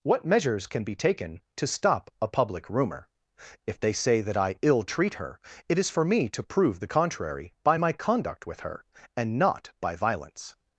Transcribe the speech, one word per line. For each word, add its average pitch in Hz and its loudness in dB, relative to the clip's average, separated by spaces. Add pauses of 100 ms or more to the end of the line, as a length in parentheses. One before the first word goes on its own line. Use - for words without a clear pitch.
What 202 2
measures 147 2
can - -4
be 104 -6
taken 90 -2 (160)
to 110 -2
stop - 0 (140)
a 107 0
public 104 -2
rumor? 107 -2 (600)
If - -6
they 110 2
say 113 2
that 101 -4
I 95 2
ill 139 6
treat 175 -2
her, 67 -10 (300)
it 170 2
is 190 -2
for 165 0
me 175 2
to - -6
prove 120 0
the 101 -8
contrary 85 -2 (100)
by 160 4
my 165 0
conduct - -2
with - -10
her, - -10 (320)
and 113 -2
not - 0 (100)
by 85 -2
violence. 95 -4 (220)